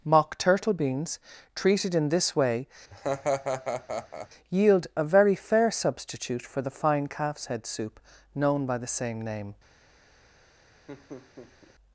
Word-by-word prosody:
Mock 155 Hz, -1 st, +5 dB
turtle 200 Hz, +4 st, +4 dB
beans, 145 Hz, -2 st, -3 dB, 0.3 s
treated 195 Hz, -1 st, +2 dB
in 155 Hz, -3 st, +2 dB
this 175 Hz, +2 st, +2 dB
way, 130 Hz, -3 st, +1 dB, 1.8 s
yield 190 Hz, -2 st, +5 dB
a 155 Hz, -, +1 dB
very 195 Hz, +5 st, +6 dB
fair 225 Hz, +4 st, +3 dB
substitute 125 Hz, -, -3 dB
for 135 Hz, -, -6 dB
the 135 Hz, 0 st, -6 dB
fine 145 Hz, 0 st, +1 dB
calf's 150 Hz, +1 st, -5 dB
head 115 Hz, -3 st, -7 dB
soup 110 Hz, -1 st, -7 dB, 0.3 s
known 145 Hz, -1 st, +1 dB
by 125 Hz, -1 st, -2 dB
the 125 Hz, -, -10 dB
same 115 Hz, -2 st, -4 dB
name. 105 Hz, -2 st, -8 dB
150 Hz, 115 wpm, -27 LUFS, 125-180 Hz, 1.8 s, very